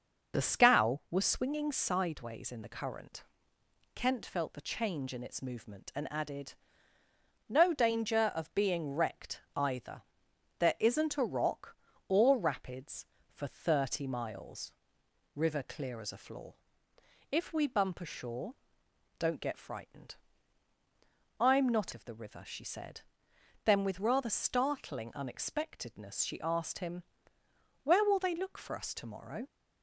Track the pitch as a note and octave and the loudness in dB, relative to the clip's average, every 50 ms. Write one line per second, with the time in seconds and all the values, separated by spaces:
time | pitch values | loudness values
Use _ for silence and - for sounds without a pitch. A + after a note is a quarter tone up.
0 | _ _ _ _ _ _ - C#3 - - - - A#3+ B3 B3 D3 A2 A#2 C3 - | _ _ _ _ _ _ -2 0 2 2 6 8 8 8 8 8 6 4 2 -2
1 | _ _ E3 F#3+ - - - - B3 C4+ D4+ D4+ D4 D4+ C4+ - - - F#3 F#3 | _ _ -2 4 4 4 4 4 2 -2 -2 -2 -2 0 0 0 2 2 2 0
2 | F#3 F3 D#3 - - A2+ A2+ - A2 - B2 A2+ A2 A#2 - - C#3+ C3+ - - | 0 -2 -4 -6 -8 -10 -10 -8 -8 -8 -8 -8 -10 -10 -8 -6 -6 -6 -6 -8
3 | - - - - - _ _ _ _ _ _ _ _ _ _ _ _ _ _ - | -12 -14 -16 -18 -18 _ _ _ _ _ _ _ _ _ _ _ _ _ _ 0
4 | - B3+ C4 A#3 - - - F3+ E3 - - - - - - - A#3 G#3 F3+ D3 | 0 0 0 0 -6 -4 -2 -2 -2 -2 -6 -10 -8 -8 -4 -2 -2 -2 -2 -2
5 | C3 B2+ C3 A#2+ B2 - - - C3+ B2+ B2 A2+ - - G2+ G2 - - _ C#3 | -4 -4 -6 -6 -8 -6 -6 -6 -4 -4 -6 -6 -8 -12 -14 -12 -14 -8 _ -6
6 | D3+ - - D#3 D3+ - C#3 C#3 C#3 - - _ _ _ _ _ _ _ _ _ | -6 -4 -4 -6 -6 -6 -6 -8 -8 -10 -14 _ _ _ _ _ _ _ _ _
7 | _ _ _ _ _ _ _ _ _ - G#3+ D4 E4+ F#4 D#4+ - A#3+ A3+ A3+ A3+ | _ _ _ _ _ _ _ _ _ 0 6 6 6 6 6 4 2 2 4 0
8 | A3+ - A3+ A3 A3 G#3+ - E3 D#3+ - _ G3 G#3 G3 F3+ E3+ D#3+ C#3+ C#3 D3+ | -2 0 2 2 2 2 0 -2 -6 -2 _ 2 2 2 2 0 -2 -2 2 2
9 | E3+ - - _ - - - - _ _ _ - C#3+ C#3 C3 B2 - - G#2 A2 | 2 2 0 _ -12 -12 -12 -12 _ _ _ 0 0 0 0 -2 -6 -10 -14 -14
10 | _ _ _ _ _ _ _ _ _ _ _ _ F3+ E3+ - _ - A#3 B3 D4 | _ _ _ _ _ _ _ _ _ _ _ _ 4 4 4 _ 2 4 4 4
11 | D#4 D4+ - D4 B3+ F#3 C3 B2 B2+ D#3 - _ - - - _ _ _ _ _ | 0 0 0 -2 -2 0 0 2 2 2 0 _ -14 -20 -20 _ _ _ _ _
12 | _ _ F#3+ G3 A#3 C4 C#4 A#3 F3 D#3 C3 - - - B2+ C3 C3+ - - - | _ _ 4 6 8 8 6 6 4 0 0 -2 -8 -10 -10 -10 -8 -6 -8 -8
13 | - _ _ _ _ _ _ - C#3+ C3+ - - - F3 D#3 C#3+ C3+ B2 - - | -8 _ _ _ _ _ _ -8 -8 -8 -8 -4 2 2 4 4 2 0 -2 -4
14 | C#3+ C3 B2+ A#2+ A#2+ A2+ G2+ - - - - - - - _ _ _ _ _ _ | -2 -2 -2 -2 -4 -4 -6 -8 -10 -12 -10 -12 -12 -12 _ _ _ _ _ _
15 | _ _ _ _ _ _ _ C#3 D#3+ D#3+ C#3 D3 B2+ - - - C#3+ B2+ B2 A2+ | _ _ _ _ _ _ _ 0 0 0 0 -2 -6 -6 -8 -6 -6 -6 -6 -6
16 | A#2 - - G#2+ - - A#2 A2 A2+ - - _ _ _ _ _ _ _ _ - | -8 -8 -10 -10 -14 -12 -12 -12 -12 -12 -16 _ _ _ _ _ _ _ _ -20
17 | _ _ _ _ _ _ - E4 - - - D#4 D4 C4 _ G#3+ G3 F#3+ F3 - | _ _ _ _ _ _ -2 -2 -2 -2 -2 -2 -2 0 _ 2 0 0 -2 -6
18 | F3 - - - - A#2+ A#2 B2 D3+ A3 - _ _ _ _ _ _ _ _ _ | -10 -10 -10 -8 -8 -6 -6 -6 -6 -8 -10 _ _ _ _ _ _ _ _ _
19 | _ _ _ _ E3 E3 E3 - - C#3 - - - - A#2+ G2+ G2+ _ - - | _ _ _ _ 0 0 0 0 -4 -6 -6 -6 -10 -10 -10 -10 -10 _ -20 -20
20 | - - - - _ _ _ _ _ _ _ _ _ _ _ _ _ _ _ _ | -18 -18 -20 -20 _ _ _ _ _ _ _ _ _ _ _ _ _ _ _ _
21 | _ _ _ _ _ _ _ _ A3+ B3+ C4 C#4 C4+ B3+ A#3 A3 - - - A2 | _ _ _ _ _ _ _ _ 4 6 6 6 4 4 2 2 0 -2 -10 -10
22 | - - A2 A2 A2+ G#2 - F2 - - - - - - - A2 - - G2 - | -10 -12 -10 -10 -10 -12 -10 -14 -12 -10 -12 -10 -8 -8 -8 -8 -8 -10 -12 -16
23 | - _ _ _ _ _ _ _ _ _ _ - _ A3+ G3+ G3 G3 G3 F#3 F3+ | -20 _ _ _ _ _ _ _ _ _ _ -2 _ 4 4 4 4 -2 -2 0
24 | G3 A3+ B3+ C4+ C4 A#3 - - - - - B3 B3+ C#4+ D4 - - - D3 B2 | 0 2 2 2 2 0 -2 -2 -2 0 0 2 2 2 -2 -4 -6 -8 -6 -6
25 | A2+ A#2 - C#3 C#3 B2+ - - - - _ - D#4+ _ - - - A#2+ _ - | -6 -6 -6 -6 -6 -6 -4 -4 -4 -2 _ -4 -4 _ -8 -12 -12 -12 _ -12
26 | G#2 G2+ - - - - D3+ - - D#3+ E3+ E3+ D#3+ - - - F#3 E3+ F3 F3 | -12 -10 -6 -4 -4 -4 -4 -4 -2 -2 -2 -2 -2 -4 -6 -6 -6 -6 -6 -8
27 | - _ _ _ _ _ _ _ _ _ _ _ _ _ _ _ _ C4+ E4+ G4+ | -12 _ _ _ _ _ _ _ _ _ _ _ _ _ _ _ _ 4 4 6
28 | G#4+ G#4 G4+ F#4+ - F4+ F4 E4 F#4+ F#4+ _ - - - - - - - - - | 6 4 4 2 2 0 -2 -2 -4 -6 _ -14 -8 -8 -8 -6 -6 -8 -8 -8
29 | - A2+ G#2 G#2 - A2 C3 F3+ B3+ - _ _ _ _ _ _ | -10 -10 -10 -10 -10 -8 -8 -8 -8 -10 _ _ _ _ _ _